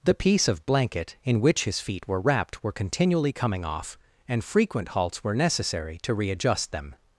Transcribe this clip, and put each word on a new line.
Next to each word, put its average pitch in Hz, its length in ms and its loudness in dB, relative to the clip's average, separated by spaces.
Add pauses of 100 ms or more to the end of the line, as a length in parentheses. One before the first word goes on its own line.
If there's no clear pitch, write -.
The - 120 6
piece 190 320 4
of 101 180 -2
blanket 127 580 0
in 120 180 2
which 151 240 4
his 98 140 -2
feet - 280 -6
were 95 120 0
wrapped 113 440 0
were 107 80 -2
continually 156 600 0
coming 98 320 -2
off, 78 360 -8 (280)
and 117 160 0
frequent 202 460 0
halts 90 340 -2
were 104 120 -2
necessary 85 680 -2
to 120 140 -2
readjust 101 580 -2
them. 71 240 -10 (240)